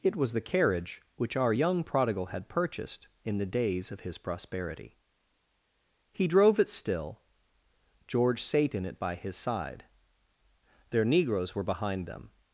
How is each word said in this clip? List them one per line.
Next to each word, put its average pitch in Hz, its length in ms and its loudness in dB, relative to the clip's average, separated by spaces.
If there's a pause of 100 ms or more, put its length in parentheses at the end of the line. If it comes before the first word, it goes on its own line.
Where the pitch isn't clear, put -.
It 233 140 2
was 131 180 2
the 113 80 0
carriage 104 600 0 (140)
which 120 220 -2
our 123 160 4
young 165 320 2
Prodigal 110 440 0
had 92 200 -8
purchased - 600 -4 (160)
in 107 140 -2
the 98 80 0
days 95 460 0
of 98 100 -10
his 87 160 -8
prosperity. 87 800 -8 (1120)
He 185 160 0
drove 208 320 6
it 190 100 4
still: 82 520 -4 (840)
George 123 340 2
sate 151 320 0
in 92 120 -2
it 85 120 -8
by 87 180 -4
his 92 200 -8
side; 90 500 -6 (1040)
their 110 160 4
negroes 117 480 2
were 98 100 -2
behind 95 420 -2
them. - 260 -14 (220)